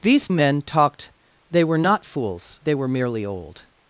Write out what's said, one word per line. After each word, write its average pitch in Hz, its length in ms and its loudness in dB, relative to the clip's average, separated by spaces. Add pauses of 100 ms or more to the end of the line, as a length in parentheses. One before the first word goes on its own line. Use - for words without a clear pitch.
These 262 300 2
men 143 300 2
talked. - 500 0 (380)
They 170 160 2
were 160 140 0
not 190 260 0
fools, 101 600 -8
they 151 100 0
were 135 140 -2
merely 123 360 -2
old. 87 380 -10 (260)